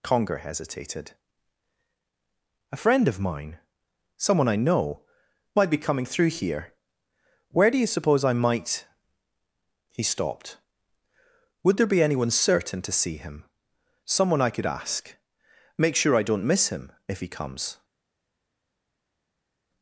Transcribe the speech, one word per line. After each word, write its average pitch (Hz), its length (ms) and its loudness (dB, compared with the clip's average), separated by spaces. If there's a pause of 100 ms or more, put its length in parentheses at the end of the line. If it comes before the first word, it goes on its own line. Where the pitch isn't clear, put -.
Conger 104 340 0
hesitated. 76 760 -12 (1600)
"A 139 60 -8
friend 226 340 4
of 92 100 -2
mine 80 400 -6 (600)
someone 156 300 2
I 104 80 2
know, 110 480 0 (500)
might 196 160 4
be 151 60 2
coming 135 280 -2
through 170 240 0
here. 82 440 -6 (800)
Where 190 200 6
do 269 60 0
you 240 100 2
suppose 147 360 2
I 131 100 2
might" 120 520 0 (1040)
He - 140 -8
stopped. - 540 -6 (1080)
"Would 196 140 4
there 226 100 2
be 190 160 2
anyone 127 280 2
certain 92 520 0
to - 80 -8
see 82 260 -2
him? 73 280 -14 (600)
Someone 175 360 2
I 123 100 2
could - 160 -4
ask, - 480 -8 (600)
make 156 180 0
sure 143 200 2
I 110 80 4
don't 104 220 0
miss 175 240 0
him 69 220 -8 (160)
if 98 140 -6
he 90 60 -6
comes?" - 520 -10 (2000)